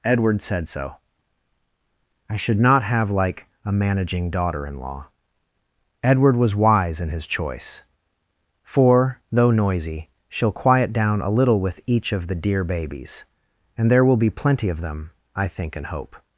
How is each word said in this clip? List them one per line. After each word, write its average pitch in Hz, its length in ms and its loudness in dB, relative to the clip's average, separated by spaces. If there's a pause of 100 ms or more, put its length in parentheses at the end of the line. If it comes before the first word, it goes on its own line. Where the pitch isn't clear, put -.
Edward 113 380 2
said 87 260 -4
so. 69 320 -8 (1300)
I 107 80 -4
should 104 220 0
not 127 240 4
have 110 280 -2
like 95 360 -2 (180)
a 101 80 -2
managing 95 580 -2
daughter 85 360 -4
in 69 120 -10
law. 67 280 -12 (960)
Edward 131 340 4
was 117 180 2
wise 98 460 2
in 82 80 -4
his 80 180 -6
choice. - 580 -8 (800)
For, 127 580 2 (120)
though 120 180 4
noisy, 90 580 0 (200)
she'll 110 220 -2
quiet 127 420 2
down 107 280 0
a 82 100 -4
little 117 280 4
with 92 280 -4
each 120 260 -2
of 90 140 -4
the 92 80 -4
dear 98 280 -2
babies, 80 600 -6 (520)
and 113 140 2
there 127 140 6
will 131 120 4
be 110 140 2
plenty 135 380 0
of 82 120 -4
them, 78 300 -10 (240)
I 98 120 -2
think 85 280 -8
and 71 120 -10
hope.' - 280 -10 (220)